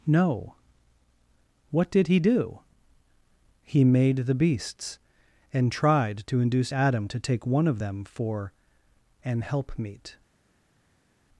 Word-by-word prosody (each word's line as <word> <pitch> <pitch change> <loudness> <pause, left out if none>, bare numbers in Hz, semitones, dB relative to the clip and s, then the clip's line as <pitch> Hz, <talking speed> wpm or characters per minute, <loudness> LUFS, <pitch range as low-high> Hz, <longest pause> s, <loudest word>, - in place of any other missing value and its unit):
No. 155 - +2 1.1
What 165 +4 0
did 195 -3 +4
he 185 +2 +5
do? 220 +6 +1 1.0
He 145 -3 +3
made 130 +1 +5
the 130 +1 0
beasts, 150 - -2 0.5
and 125 -3 +2
tried 125 -8 +1
to 130 - 0
induce 125 +2 +1
Adam 135 -6 +1
to 125 - -6
take 120 -1 -3
one 140 +6 +2
of 125 -9 -1
them 100 -2 -7
for 105 -2 -6 0.7
"an 120 -2 -2
helpmeet." 115 -5 -7
130 Hz, 115 wpm, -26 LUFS, 115-150 Hz, 1.1 s, he